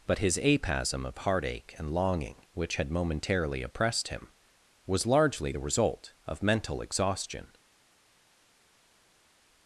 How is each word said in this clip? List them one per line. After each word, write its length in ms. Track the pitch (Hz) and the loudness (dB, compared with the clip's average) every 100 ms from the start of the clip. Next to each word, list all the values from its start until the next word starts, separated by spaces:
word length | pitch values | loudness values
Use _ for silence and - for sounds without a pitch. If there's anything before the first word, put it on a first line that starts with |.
| - | 0
But 120 | 90 | 0
his 180 | 95 78 | 2 2
apasm 680 | 143 143 - 67 67 67 | 4 2 2 0 0 -4
of 120 | 65 - | -6 -4
heartache 560 | - 95 69 60 - - | 0 0 0 -6 -12 -10
and 140 | 78 | -2
longing 540 | 82 95 90 71 - _ | 0 2 0 -2 -10 _
which 240 | 87 82 - | -6 -4 -2
had 140 | 71 | -2
momentarily 720 | 85 85 78 - 95 76 67 | 0 0 -2 0 0 0 -2
oppressed 460 | 62 - 113 - - | -6 0 0 0 -4
him, 240 | - - _ _ _ _ _ - | -10 -12 _ _ _ _ _ -2
was 200 | 92 113 | 0 4
largely 460 | 139 156 - 71 | 4 4 2 -2
the 80 | 71 | -2
result 560 | 69 - 101 - - _ - | -2 2 2 2 -14 _ -10
of 160 | 80 | -2
mental 400 | 98 110 - 67 | 0 0 0 -6
exhaustion. 720 | 58 - 98 95 - - 50 _ _ _ _ _ _ _ _ _ _ _ _ _ _ _ _ _ _ _ _ _ | -4 0 0 0 -6 -10 -14 _ _ _ _ _ _ _ _ _ _ _ _ _ _ _ _ _ _ _ _ _